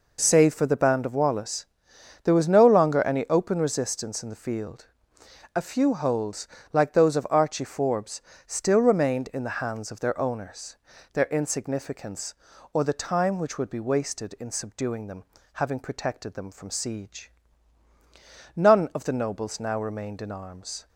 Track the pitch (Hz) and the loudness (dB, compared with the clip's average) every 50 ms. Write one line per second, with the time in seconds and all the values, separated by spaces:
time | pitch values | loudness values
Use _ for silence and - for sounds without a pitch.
0 | _ _ _ - - - - 160 156 156 - - 151 139 143 131 139 135 131 131 | _ _ _ -2 0 4 6 6 6 6 4 0 0 0 2 2 4 2 2 2
1 | 127 127 120 139 147 147 123 107 110 - - - - _ _ _ _ _ _ - | -2 -4 -2 0 0 0 0 -2 -6 -8 -10 -10 -12 _ _ _ _ _ _ -20
2 | - - - _ _ - 170 170 156 165 185 208 226 240 220 185 160 156 147 143 | -20 -20 -20 _ _ 4 4 4 4 6 8 8 10 10 8 8 6 6 2 2
3 | - - 135 135 - - 156 170 180 - 196 170 160 143 - - 127 - - - | 2 2 0 -2 0 2 0 0 2 0 -2 -2 -2 -2 -2 -4 -4 -4 -6 -8
4 | - 107 107 - - 113 110 - - 123 117 110 107 95 92 - - _ _ _ | -8 -10 -10 -10 -10 -12 -14 -10 -8 -6 -6 -6 -6 -10 -12 -16 -20 _ _ _
5 | _ _ _ _ - - - - - - _ 175 175 - - 247 277 285 240 156 | _ _ _ _ -20 -20 -20 -20 -20 -6 _ -6 -6 -4 -2 0 0 0 0 0
6 | 156 131 120 113 107 104 101 - - _ - - - _ - 151 151 151 - 175 | 0 0 0 0 -4 -6 -8 -12 -16 _ -18 -20 -18 _ 2 2 2 4 6 6
7 | 160 160 143 147 - - - 156 156 147 - - 139 - - - 139 135 120 107 | 6 6 4 0 -2 2 2 2 2 2 -2 -8 -8 -8 -4 -2 0 0 0 -2
8 | 104 - - - _ - - - _ - - - - 196 196 220 240 247 220 175 | -4 -8 -16 -16 _ -20 -20 -20 _ -10 -10 -4 0 2 2 4 6 4 4 4
9 | 147 135 127 127 131 - - 135 123 117 104 - 127 117 110 110 107 - 110 - | 2 2 0 -2 -4 -6 -6 -6 -6 -6 -6 -6 -6 -6 -6 -8 -10 -12 -8 -4
10 | - 120 - - 131 131 120 110 98 87 - - - - - _ _ _ - - | -4 -2 -2 0 -2 -2 -2 -6 -10 -14 -16 -16 -18 -18 -18 _ _ _ -20 -20
11 | - _ _ 147 139 - 151 151 151 - - 147 - - 135 135 - - 131 - | -20 _ _ -2 0 0 0 -2 -2 -2 -4 -6 -4 -6 -6 -6 -6 -8 -12 -10
12 | - 107 98 - - - - _ _ _ - - - - _ 151 147 143 143 - | -10 -12 -12 -12 -14 -14 -16 _ _ _ -20 -20 -20 -4 _ 0 0 0 -2 -4
13 | - - 180 175 180 190 196 185 165 143 - - 131 107 - 117 110 123 135 143 | -4 -2 0 0 0 0 0 -2 -6 -6 -4 -6 -6 -6 -6 -6 -2 0 0 0
14 | 139 - - - 113 101 - _ 123 117 - - - 104 _ - 131 123 117 113 | 0 -4 -8 -10 -10 -12 -12 _ -12 -8 -8 -8 -10 -10 _ -4 -4 -4 -4 -6
15 | 107 101 95 92 - _ _ - _ _ _ - 147 131 139 127 - - 135 - | -8 -10 -12 -14 -14 _ _ -20 _ _ _ -4 -4 -4 -4 -8 -8 -10 -12 -6
16 | - 135 - _ - 110 - - 95 98 92 - 98 98 - - - 120 110 107 | -6 -6 -6 _ -14 -12 -10 -10 -12 -12 -14 -16 -14 -10 -8 -6 -6 -6 -8 -10
17 | 98 95 - - - _ _ _ _ _ _ _ _ _ _ _ _ _ _ _ | -12 -14 -18 -20 -20 _ _ _ _ _ _ _ _ _ _ _ _ _ _ _
18 | _ _ _ - _ - - - - - _ 170 175 208 220 202 170 139 _ 147 | _ _ _ -20 _ -20 -20 -20 -20 -12 _ 4 8 8 8 8 6 -2 _ -6
19 | - - 131 123 117 110 104 98 110 107 - - 113 110 110 110 107 107 107 107 | -4 -4 -2 -2 -2 -4 -2 -4 -6 -8 -6 -6 -4 -4 -2 -2 -4 -4 -6 -8
20 | 104 104 104 98 110 104 101 95 95 92 92 92 92 - - - - _ _ | -8 -10 -10 -10 -10 -10 -10 -10 -12 -14 -16 -16 -14 -14 -14 -14 -16 _ _